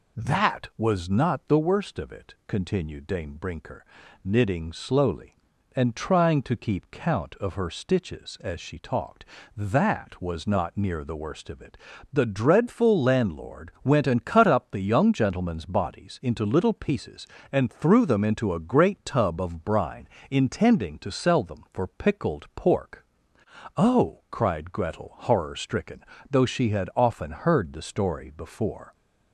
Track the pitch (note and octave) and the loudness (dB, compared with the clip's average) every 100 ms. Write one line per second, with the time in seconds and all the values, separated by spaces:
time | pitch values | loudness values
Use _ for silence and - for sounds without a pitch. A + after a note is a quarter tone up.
0 | _ - A#2 F3 G#3 - - - A2+ G2 | _ -10 -2 2 2 0 -14 -2 0 0
1 | F2 G2 E3 C3 _ D3 D#3+ G3 F#3+ - | 2 2 2 -2 _ 2 2 0 -2 -10
2 | B1 - - - - G#2+ F2 G2+ D#2 D2 | -12 -14 -18 -20 -6 -4 -2 -2 -4 -10
3 | D2 F#2 D2 D2+ F#2+ E2 - - _ - | -6 -6 -6 -8 -8 -8 -12 -20 _ -20
4 | - - F#2+ A2+ A#2 F2 E2 - - C3+ | -20 -12 0 2 2 0 -6 -10 -2 2
5 | C3+ C2 A1 _ _ _ _ - B2 - | 2 -2 -12 _ _ _ _ -2 -2 -2
6 | - F#3 E3+ D3+ - A#2 - F2+ _ - | 0 2 4 2 -2 -4 -2 -4 _ -6
7 | F3 B2+ D2 - G2 F#2+ F2 - - F#3 | -4 -2 -6 -8 -6 -4 -6 -8 -2 -2
8 | - D#2+ - - G2+ E2+ - - - A#2+ | -2 -14 -14 -10 -8 -8 -10 -16 -4 -4
9 | D2+ _ - - - - G2+ A2+ G3+ D#3 | -4 _ -20 -20 -16 -10 0 2 2 -2
10 | - - F2 E2 G#2 G2+ E2+ - G2 E2+ | -8 -8 -6 -4 -2 0 -2 -2 -2 -2
11 | C#2+ D#2 D2+ C#2+ - C#2 - - - - | -6 -8 -8 -12 -14 -16 -18 -20 -20 -20
12 | - C#3 A#2+ G2 B2 G3 A#3+ - A#3 G3+ | -4 0 0 2 4 4 2 0 2 4
13 | B2 C3 G#2+ D2 A#1+ - F#2 _ B2 D3 | 4 2 0 -4 -12 -14 -16 _ 2 2
14 | C#3+ A#3+ - A3+ G#3+ B2+ _ G#2 G2 A#2 | 4 0 4 6 6 4 _ -4 2 4
15 | A3 G#3+ G#2 F#2 F2+ E2 D#2+ G2 E2 - | 4 4 0 0 -4 -6 -2 -2 -2 -8
16 | - - B2+ A2+ G#2 C#3+ A#3 - - C3 | -20 -6 -4 -2 2 2 2 -2 -4 -4
17 | - - - - - C#3 B2 - D#3 A3+ | -6 -18 -20 -20 -4 -2 -2 0 6 6
18 | G#3 G#2 G#2+ A2 G#2 E2+ E2 C3+ F#3 F#3+ | 6 2 2 0 -2 -2 2 4 4 2
19 | - - G2 E2+ F2+ E2+ G#2 G#2+ D2+ A#1+ | -4 0 0 0 -6 -6 0 0 0 -8
20 | - - - C3+ C3 - A3+ G#3 F2 D#2 | -18 -20 -4 0 0 4 4 4 0 -8
21 | G2+ - F3 E3+ F2+ D#2 - - F#2 _ | -10 -2 2 2 0 -12 -12 -8 -8 _
22 | G#3 - G#2 D2+ - - F3+ E3 - - | 0 0 -4 -6 -12 -2 2 2 -2 -20
23 | _ _ _ _ _ - - - G#3+ B3+ | _ _ _ _ _ -20 -10 2 4 4
24 | G2 - _ - G#2 D#2 E2 - E2+ - | 2 -4 _ -2 0 0 -6 -4 -4 -6
25 | - - - G#2+ D2 C#2+ - A#2 - - | -16 -10 0 2 0 -10 -4 -6 -6 -18
26 | - - - C#3 B2+ - A#2 G#2 F#2 - | -18 -20 -2 2 2 0 0 0 -2 2
27 | A#2+ - E2 D2+ E3+ D#3 D#2+ D2 - - | 2 0 -12 -4 0 0 0 -10 -8 -2
28 | G2 C#2+ C2+ D#2 - - F#3+ - - _ | -2 -2 -10 -14 -16 -4 -4 -4 -16 _
29 | _ _ _ | _ _ _